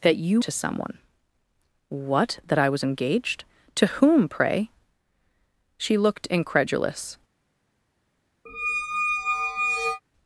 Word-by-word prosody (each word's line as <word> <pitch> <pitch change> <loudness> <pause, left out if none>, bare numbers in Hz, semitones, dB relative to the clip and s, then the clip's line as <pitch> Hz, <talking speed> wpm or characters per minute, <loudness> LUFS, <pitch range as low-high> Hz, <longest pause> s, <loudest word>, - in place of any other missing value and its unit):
"That 170 -3 +5
you 195 +8 +2
to - - -5
someone." - - -5 0.9
"What! 140 +10 -1
That 155 - 0
I 140 -2 +4
was 140 -1 -2
engaged! 135 - -2 0.3
To - - +5
whom, 280 -1 +5
pray?" 205 +4 -1 1.1
She 220 - 0
looked 210 0 +1
incredulous. 175 -3 -1
175 Hz, 90 wpm, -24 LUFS, 140-220 Hz, 1.1 s, That